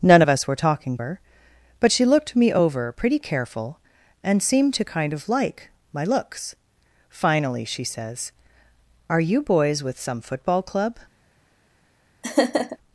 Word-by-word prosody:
None 175 -3 +10
of 155 -2 +6
us 135 -1 +2
were 135 - -1
talking 140 -6 -1
her 125 +11 -8 0.6
but 235 - +5
she 250 - +5
looked 290 0 +3
me 235 -2 +5
over 140 -10 +1
pretty 240 - 0
careful 125 - -6 0.4
and 200 +1 +2
seemed 270 +4 +3
to 215 - 0
kind 155 -5 -3
of 150 +7 -9
like 270 - -2 0.2
my - - -4
looks. - - -3 0.5
Finally 135 -7 0
she 120 +3 -6
says 120 -1 -7 0.8
Are 165 0 +2
you 205 - +1
boys 150 - +2
with 130 -1 -7
some 125 -3 -6
football 130 +10 -2
club? 205 +5 -4
160 Hz, 145 wpm, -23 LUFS, -, 0.8 s, None